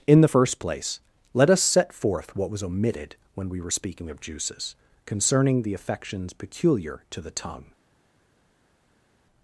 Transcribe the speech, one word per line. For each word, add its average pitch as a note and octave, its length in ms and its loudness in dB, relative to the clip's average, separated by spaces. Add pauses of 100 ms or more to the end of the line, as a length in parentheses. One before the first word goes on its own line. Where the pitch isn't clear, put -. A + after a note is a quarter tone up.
In D#3 140 10
the D#3 60 8
first B2+ 360 2
place D2+ 400 -6 (340)
let C#3 160 6
us F#3 100 4
set - 320 2
forth - 420 -4
what F#2+ 140 -4
was G#2 140 -8
omitted F#2 540 -4 (180)
when F#2+ 160 -6
we F2+ 100 -8
were E2+ 100 -8
speaking E2+ 420 -8
of D2 100 -14
juices, - 560 -12 (280)
concerning C3 600 0
the G#2 100 -4
affections F#2+ 580 -8
peculiar G2 800 -2
to - 100 -12
the D#2+ 120 -14
tongue. - 340 -12 (1800)